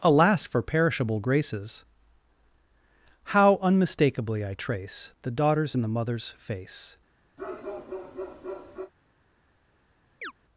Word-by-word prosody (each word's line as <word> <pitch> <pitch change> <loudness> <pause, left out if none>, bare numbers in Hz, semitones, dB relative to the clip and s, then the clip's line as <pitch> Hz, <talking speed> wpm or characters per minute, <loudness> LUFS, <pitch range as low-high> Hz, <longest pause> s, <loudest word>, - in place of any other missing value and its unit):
Alas 165 +2 +6
for 120 - -1
perishable 140 -9 0
graces! 110 -4 -1 1.4
How 200 -1 +6
unmistakably 150 - +1
I 100 -1 -7
trace 95 0 -5
The - - -6
daughter's 150 +2 +1
in 125 - 0
the 110 - -3
mother's 115 0 -4
face. 95 -5 -7
130 Hz, 80 wpm, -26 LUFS, 110-160 Hz, 1.4 s, Alas